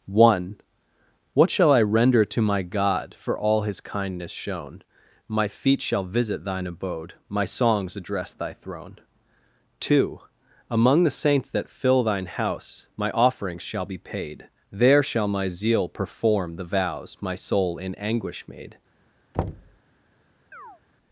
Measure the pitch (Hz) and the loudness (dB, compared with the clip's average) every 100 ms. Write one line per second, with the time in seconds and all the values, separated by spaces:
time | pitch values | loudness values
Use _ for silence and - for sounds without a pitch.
0 | - 101 117 95 90 104 _ _ _ _ | 0 6 6 6 -2 -12 _ _ _ _
1 | _ _ _ 131 175 - 165 131 107 110 | _ _ _ 4 4 4 4 6 4 4
2 | 123 120 104 - 107 101 90 101 101 92 | 4 4 2 2 0 0 -2 -2 0 0
3 | - - - - 107 110 104 98 - 101 | -6 -12 -6 -2 0 0 0 -6 -8 -6
4 | 98 90 85 - - 90 71 87 _ _ | -4 -6 -8 -10 -8 -8 -8 -14 _ _
5 | _ _ - 107 107 - 135 135 - 107 | _ _ -4 -2 -2 0 0 0 0 -2
6 | 92 107 117 90 95 92 90 85 95 82 | 0 -2 -2 -4 -4 -4 -6 -6 -6 -6
7 | 82 - _ 101 101 - 120 107 92 101 | -10 -16 _ -4 -2 2 2 2 -2 -8
8 | 87 98 90 - 85 82 95 85 85 95 | -6 -6 -6 -8 -8 -8 -12 -12 -12 -18
9 | _ _ _ _ _ _ _ _ - 143 | _ _ _ _ _ _ _ _ 2 2
10 | 92 76 - _ _ _ _ 113 120 151 | 2 -4 -20 _ _ _ _ 4 6 6
11 | 170 - 151 143 - 104 - _ 127 131 | 2 2 2 0 0 -6 -6 _ 2 4
12 | 110 101 92 - 110 87 - - - - | 2 -2 -4 -4 -2 -4 -8 -16 -16 -4
13 | 104 110 123 - 95 85 - 104 92 95 | -2 2 2 2 -8 -6 -8 -6 -6 -8
14 | - 104 78 76 - _ _ 101 123 143 | -8 -8 -8 -10 -18 _ _ 2 4 4
15 | 139 113 104 101 95 87 110 110 87 - | 2 -2 0 0 -2 -2 0 0 0 -4
16 | 95 - 113 104 87 85 87 98 90 76 | -8 0 0 2 -2 -8 -2 -2 0 -4
17 | 73 - 98 92 - 104 90 80 92 92 | -10 -8 -6 -6 0 2 2 -2 -8 -6
18 | 104 113 95 - - - 71 - _ _ | -2 -2 -4 -10 -16 -16 -16 -18 _ _
19 | _ _ _ - 50 - _ _ _ _ | _ _ _ -4 -4 -10 _ _ _ _
20 | _ _ _ _ _ 1077 988 740 _ _ | _ _ _ _ _ -20 -20 -20 _ _
21 | _ | _